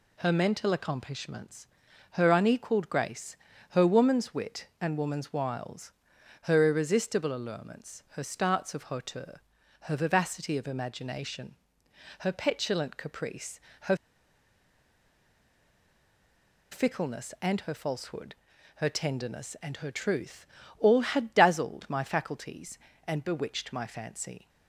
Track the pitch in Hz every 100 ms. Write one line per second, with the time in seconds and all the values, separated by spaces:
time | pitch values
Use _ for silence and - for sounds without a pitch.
0 | _ - 180 170 190 214 202 180 - 135
1 | - 135 - 123 - - - _ _ -
2 | - - 170 170 208 247 - 220 160 147
3 | - 120 - - _ - - 180 175 214
4 | 254 254 - 143 101 - - _ 170 151
5 | 147 147 135 151 131 117 - - - _
6 | _ _ - - - 160 156 151 151 220
7 | - 202 151 127 117 104 117 - - -
8 | _ - 135 - 185 185 - 147 - 127
9 | - - - - _ _ _ _ - 147
10 | 160 185 175 - - 143 131 131 123 -
11 | 127 135 139 - 123 - _ _ _ -
12 | - - 190 185 285 - - 180 139 -
13 | 151 - - - - - - - - 190
14 | _ _ _ _ _ _ _ _ _ _
15 | _ _ _ _ _ _ _ _ _ _
16 | _ _ _ _ _ _ _ - 247 -
17 | 151 117 - - 180 190 - 147 147 127
18 | - - - - _ _ - - 151 -
19 | 151 131 123 117 - - 156 135 151 -
20 | - 160 - - - - - - 214 247
21 | 240 285 226 - 180 165 131 - - 139
22 | 135 165 - 143 - - 170 - - _
23 | - 151 160 160 131 - - 131 113 -
24 | 113 - - 123 _ _